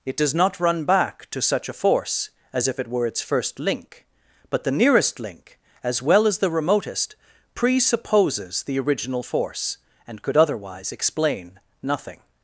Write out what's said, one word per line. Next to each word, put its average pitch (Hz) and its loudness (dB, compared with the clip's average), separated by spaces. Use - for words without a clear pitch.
It 135 -4
does 147 0
not 180 2
run 170 0
back 170 0
to 131 -4
such - -2
a 120 -8
force - 0
as 123 0
if 127 -2
it 123 -4
were 120 -2
its 113 -4
first - -2
link, - -6
but 131 0
the 135 0
nearest 208 2
link, 104 -12
as 123 -2
well 185 4
as 208 0
the 190 2
remotest, 160 -2
presupposes 202 2
the 135 -2
original 127 -2
force, - -4
and 110 -14
could 131 2
otherwise 98 0
explain 101 -2
nothing. 135 -4